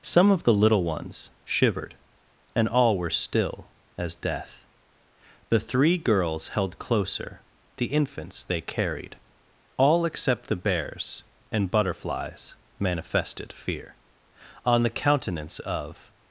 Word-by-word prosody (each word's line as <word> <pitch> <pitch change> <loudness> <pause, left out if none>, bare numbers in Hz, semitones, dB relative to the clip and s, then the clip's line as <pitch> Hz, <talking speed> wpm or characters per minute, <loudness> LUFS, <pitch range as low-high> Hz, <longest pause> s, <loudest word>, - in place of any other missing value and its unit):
Some 185 +4 +7
of 190 -4 +2
the 120 - +6
Little 105 -1 +5
Ones 80 -3 -4 0.2
shivered, - - +1 0.6
and 115 -1 +3
all 115 -3 +4
were 85 -2 -3
still - - 0 0.3
as - - -3
death. - - -6 0.8
The 115 - +5
three 140 - +3
girls 90 - +1
held 95 -3 -2
closer 105 -5 -2 0.3
the 120 - 0
infants 130 - -2
they 85 -2 -2
carried. - - -4 0.6
All 155 +6 +5
except 125 -7 +1
the - - 0
bears 90 -3 -2 0.3
and 100 -4 0
butterflies 105 -3 -2 0.2
manifested 90 -4 -1
fear. - - -7 0.7
On 120 -1 +5
the 120 - +3
countenance 115 - 0
of - - -7
110 Hz, 120 wpm, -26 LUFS, 90-130 Hz, 0.8 s, Some